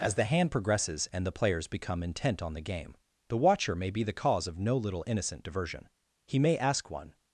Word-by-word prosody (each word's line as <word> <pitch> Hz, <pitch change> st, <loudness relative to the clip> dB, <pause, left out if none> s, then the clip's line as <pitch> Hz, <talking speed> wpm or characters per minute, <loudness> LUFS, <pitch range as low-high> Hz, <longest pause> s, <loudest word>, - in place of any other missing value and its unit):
As 105 Hz, -, +1 dB
the 120 Hz, -, +4 dB
hand 165 Hz, +9 st, +3 dB
progresses 105 Hz, -, +1 dB
and 90 Hz, +1 st, -3 dB
the 95 Hz, -, -2 dB
players 95 Hz, -8 st, 0 dB
become 90 Hz, -1 st, -5 dB
intent 85 Hz, +5 st, -2 dB
on 80 Hz, -2 st, -5 dB
the 80 Hz, -, -9 dB
game, -, -, -7 dB, 0.3 s
the 115 Hz, -, -1 dB
watcher 185 Hz, -, +5 dB
may 95 Hz, +2 st, -3 dB
be 110 Hz, +4 st, -1 dB
the 105 Hz, -3 st, -3 dB
cause -, -, +1 dB
of 85 Hz, 0 st, -9 dB
no 115 Hz, +7 st, +2 dB
little 100 Hz, -8 st, -4 dB
innocent 110 Hz, -5 st, -2 dB
diversion. -, -, -6 dB, 0.4 s
He 135 Hz, -, 0 dB
may 160 Hz, +4 st, +5 dB
ask 135 Hz, -1 st, +1 dB
one -, -, -10 dB
105 Hz, 220 wpm, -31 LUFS, 90-130 Hz, 0.4 s, watcher